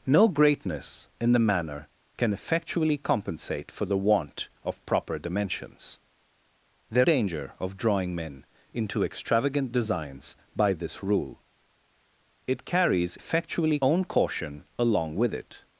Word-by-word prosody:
No 160 Hz, +12 st, +8 dB
greatness 150 Hz, -6 st, +1 dB
in 120 Hz, +1 st, +3 dB
the 120 Hz, -, +6 dB
manner 85 Hz, -9 st, +1 dB, 0.3 s
can 115 Hz, -4 st, +2 dB
effectually 160 Hz, -, 0 dB
compensate 100 Hz, -, -2 dB
for -, -, -3 dB
the 100 Hz, 0 st, +1 dB
want 100 Hz, -7 st, +1 dB
of -, -, -5 dB
proper -, -, 0 dB
dimensions. 95 Hz, +3 st, -4 dB, 0.9 s
There 125 Hz, +3 st, +4 dB
danger 100 Hz, -, +2 dB
of 95 Hz, +1 st, -5 dB
drawing 95 Hz, -5 st, +1 dB
men 80 Hz, -6 st, -7 dB, 0.3 s
into 110 Hz, -4 st, -1 dB
extravagant 135 Hz, +2 st, 0 dB
designs 90 Hz, -, -2 dB, 0.2 s
by 105 Hz, -2 st, +3 dB
this 85 Hz, +2 st, -7 dB
rule; 100 Hz, +1 st, -1 dB, 1.1 s
it 130 Hz, -, -2 dB
carries 95 Hz, -, +2 dB
effectually 160 Hz, -2 st, 0 dB
own 165 Hz, +8 st, +4 dB
caution 75 Hz, -, -1 dB
along 105 Hz, -10 st, +2 dB
with 120 Hz, +1 st, +2 dB
it. -, -, -11 dB
105 Hz, 125 wpm, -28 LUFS, 90-135 Hz, 1.1 s, No